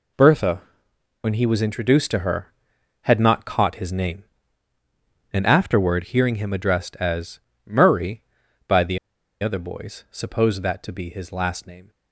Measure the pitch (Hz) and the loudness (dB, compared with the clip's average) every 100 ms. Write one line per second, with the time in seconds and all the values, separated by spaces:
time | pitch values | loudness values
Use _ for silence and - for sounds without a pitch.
0 | _ - 139 156 95 87 _ _ _ _ | _ 6 6 6 0 -4 _ _ _ _
1 | _ _ 113 107 120 110 107 - 110 143 | _ _ -4 0 0 0 -2 -2 2 2
2 | - 104 87 87 - _ _ _ _ _ | 2 -4 -2 -4 -8 _ _ _ _ _
3 | - 110 113 117 - - 98 - 90 90 | 0 4 4 2 -4 0 0 -2 -8 -4
4 | 92 87 _ _ _ _ _ _ _ _ | -4 -6 _ _ _ _ _ _ _ _
5 | _ _ _ 98 98 156 - 110 92 87 | _ _ _ -2 2 2 4 2 2 -2
6 | - 123 127 107 104 98 98 90 - - | -2 0 0 -2 -4 -2 0 0 -2 -6
7 | 90 85 82 - _ _ - 110 180 101 | -4 -4 -8 -18 _ _ -6 2 4 4
8 | 90 113 _ _ _ _ _ 92 87 90 | -4 -8 _ _ _ _ _ 2 2 -4
9 | _ _ _ _ 107 98 87 87 107 - | _ _ _ _ -6 -4 -8 -12 -12 -16
10 | _ - - - 113 98 92 87 - 90 | _ -12 -8 0 0 0 -4 -6 -10 -10
11 | 87 95 87 92 90 - - 90 98 _ | -10 -10 -10 -4 -4 -4 -16 -20 -20 _
12 | _ | _